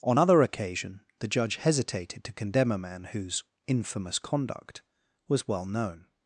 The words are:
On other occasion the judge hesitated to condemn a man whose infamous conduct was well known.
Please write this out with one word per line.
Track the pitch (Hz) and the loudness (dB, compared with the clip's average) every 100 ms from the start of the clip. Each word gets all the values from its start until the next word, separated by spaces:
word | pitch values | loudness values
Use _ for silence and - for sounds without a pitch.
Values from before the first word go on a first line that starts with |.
On | - 123 | 4 4
other | 180 175 | 8 8
occasion | 123 - 98 90 104 95 _ _ | 6 2 -6 -6 -8 -12 _ _
the | 110 | -2
judge | 127 110 - | 0 0 0
hesitated | 156 147 - 98 90 - | 2 2 -2 -6 -8 -12
to | - | -14
condemn | - 104 127 123 | -8 0 2 2
a | 98 | 0
man | 90 90 | -4 -12
whose | 90 110 92 - - _ - | -8 -8 -6 -8 -8 _ -2
infamous | 127 101 107 90 - | -2 0 -6 -6 -6
conduct | - 147 127 - - - _ _ _ _ _ | -4 -4 -2 -8 -12 -20 _ _ _ _ _
was | 139 - | -2 0
well | 95 | -4
known. | 92 110 107 82 90 _ | -2 -4 -4 -6 _ _